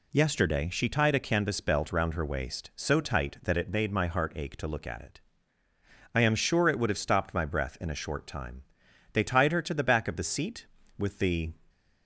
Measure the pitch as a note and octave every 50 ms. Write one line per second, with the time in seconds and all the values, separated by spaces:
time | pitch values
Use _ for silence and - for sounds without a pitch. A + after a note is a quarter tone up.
0 | _ _ - C#3 D3+ D3+ - - G2+ D#2+ D2+ C#2+ D2+ F2+ - - - - - D3
1 | D3+ D3+ C#3 C3 - - A2+ G#2+ G2+ G2+ G2 - - - D#2+ D2 D#2 - - E2
2 | E2 E2 D#2+ F2 D#2 C#2+ C#2+ C2+ C2 B1+ - - - - _ - - - C#3+ D#3+
3 | D3+ - - D#2+ C#2+ C#2 - - - - F2 F2 D#2+ - F2+ G#2+ A2 G2+ G2+ G2+
4 | F2+ E2+ D#2+ F2 E2 D#2 - D#2 D2 C#2 - - - D#2 D2+ D2 - B1+ A1+ A1+
5 | - - _ - _ _ _ _ _ _ _ _ _ _ _ _ _ _ - -
6 | - - - A#2 A#2+ A2 A2 G#2 - - E3+ E3+ F3 E3 C3+ A2 A#2 G#2 G2 -
7 | - - G#2+ G2 - - - F#2 D#2+ D2 D2 D#2 C2+ B1 - - - E2 D2 -
8 | - - D2 C#2+ - - - D2+ B1+ A#1+ B1 C2 - _ _ _ _ _ _ _
9 | _ _ _ A2+ G#2+ - B2+ B2+ C#3 D3+ E3+ F3 D#3+ - E3+ D3 C3+ B2+ A#2+ A2+
10 | G#2+ - E2+ F#2 F2 - - - D3+ G#3+ A#3 - - - _ _ - - _ -
11 | G2+ G2 - - G#2 F#2 F2 E2 D#2+ D#2+ D#2+ - _ _ _ _ _ _ _ _
12 | _